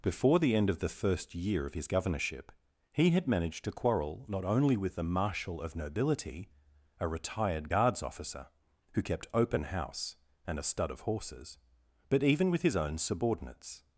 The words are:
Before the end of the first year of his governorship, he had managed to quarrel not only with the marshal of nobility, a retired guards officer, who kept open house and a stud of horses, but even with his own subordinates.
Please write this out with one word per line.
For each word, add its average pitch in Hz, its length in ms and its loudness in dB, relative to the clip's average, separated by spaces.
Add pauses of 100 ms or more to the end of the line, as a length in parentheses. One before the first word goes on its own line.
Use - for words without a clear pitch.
Before - 380 4
the 135 160 4
end 104 160 4
of 82 80 -2
the 87 100 0
first - 460 -2
year 87 320 -2
of 67 80 -10
his 78 120 -6
governorship, 85 640 -2 (400)
he - 200 4
had 175 160 2
managed 85 380 0
to 101 60 -2
quarrel 101 560 0
not 98 160 -4
only 123 320 4
with 95 200 -2
the 87 80 -2
marshal 90 580 -2
of 82 140 -8
nobility, 85 760 -4 (500)
a 87 80 -2
retired 82 640 -2
guards 104 340 2
officer, - 460 -10 (480)
who 98 80 2
kept - 300 -4
open 113 320 2
house - 500 -6 (320)
and 80 120 -2
a 71 40 -6
stud - 280 -2
of - 100 -10
horses, 98 580 -6 (500)
but 139 140 4
even 151 260 4
with 175 140 2
his 127 140 4
own 78 200 0
subordinates. - 880 -4 (160)